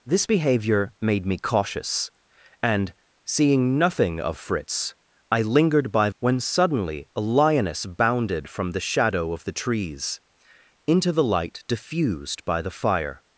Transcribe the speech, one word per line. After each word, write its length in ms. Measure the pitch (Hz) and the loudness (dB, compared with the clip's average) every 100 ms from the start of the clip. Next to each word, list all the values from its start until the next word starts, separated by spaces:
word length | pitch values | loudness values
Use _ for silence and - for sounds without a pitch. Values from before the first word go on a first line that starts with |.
This 200 | 123 190 | 0 -2
behavior 680 | - 208 151 123 107 104 98 _ | 2 2 4 2 4 2 0 _
made 240 | 110 104 92 | 0 0 0
me 100 | 92 | -2
cautious; 720 | - 110 98 - - - - _ _ _ - _ | 0 0 0 -6 -6 -6 -8 _ _ _ -20 _
and, 320 | 120 101 95 - _ _ - | 0 0 -2 -6 _ _ -8
seeing 520 | - 147 139 127 135 | 0 4 4 4 2
nothing 420 | 175 - 98 82 | 0 2 0 0
of 180 | 76 82 | -4 -6
Fritz, 560 | - 85 - - - - _ _ _ | -4 -4 -4 -8 -8 -12 _ _ _
I 120 | 117 | -2
lingered 500 | 107 131 160 151 127 | 4 4 4 2 2
by 180 | 107 104 - | 0 0 0
when 220 | 123 127 | 0 0
suddenly 680 | - - 180 135 87 76 - | 0 0 2 2 -2 -6 -8
a 60 | - | -4
lioness 640 | 107 123 156 151 95 78 | 2 4 4 4 0 -4
bounded 640 | 98 87 113 123 110 82 76 | -10 0 0 2 -2 -4 -6
from 220 | - 92 | -6 -4
the 100 | 90 | -4
shadow 520 | - - 113 92 82 | -2 0 2 0 -2
of 120 | 82 | -4
the 80 | - | -6
trees, 680 | 87 - 113 90 69 - - _ _ _ - _ _ - | -6 -4 -4 -4 -8 -10 -10 _ _ _ -20 _ _ 0
into 260 | 175 180 | 2 2
the 100 | 160 | 2
light 400 | 127 92 85 - - | 2 0 -2 -10 -6
diffused 800 | 117 - 165 143 78 71 - | -6 -4 -2 -2 -2 -6 -8
by 160 | - 82 | -4 -2
the 100 | 85 | -4
fire. 520 | - 113 92 73 67 _ | -2 -2 0 -4 -10 _